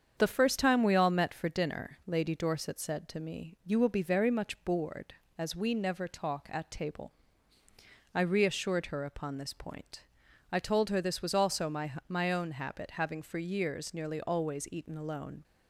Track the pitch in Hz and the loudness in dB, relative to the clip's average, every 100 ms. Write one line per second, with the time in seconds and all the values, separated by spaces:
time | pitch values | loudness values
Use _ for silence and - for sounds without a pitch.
0 | _ _ 214 - 262 - 269 254 220 190 | _ _ 2 6 4 6 4 6 6 6
1 | 185 180 175 - 170 170 165 - - - | 6 4 2 0 -4 0 0 -2 -8 -12
2 | - 165 165 160 165 160 - 156 - 151 | -2 0 0 0 0 0 -4 -6 -4 -6
3 | 165 165 160 160 160 - 175 220 240 202 | -6 -8 -8 -8 -12 -14 0 4 4 2
4 | 175 185 226 233 202 - - 175 156 - | 2 4 4 2 -2 -4 0 0 0 -8
5 | - - _ - 165 170 220 233 190 180 | -12 -18 _ -6 -6 -2 0 0 0 -2
6 | 180 - 160 143 - 156 - - 151 - | -6 -4 -4 -4 -4 -8 -8 -6 -6 -6
7 | - _ _ _ _ _ _ - - - | -14 _ _ _ _ _ _ -20 -20 -20
8 | _ - 180 202 196 - - 180 - 143 | _ 0 2 4 4 2 0 0 0 -6
9 | 143 - 147 139 139 - - - - - | -6 -6 -6 -6 -8 -10 -12 -12 -16 -20
10 | _ _ _ - _ 180 - 214 208 196 | _ _ _ -20 _ -4 2 2 4 2
11 | 180 175 175 196 196 - 160 151 151 135 | 0 -2 0 4 4 2 -2 -2 -6 -8
12 | _ 180 180 180 170 135 135 - - - | _ 0 2 0 -2 -6 -8 -8 -10 -4
13 | 160 156 - 165 170 202 170 - 151 170 | -4 -4 -6 -6 -2 0 0 -2 -6 -6
14 | 156 156 - 170 156 143 - - - 156 | -4 -4 0 0 0 -4 -6 -8 -8 -8
15 | 151 151 143 147 - _ | -6 -6 -8 -12 -16 _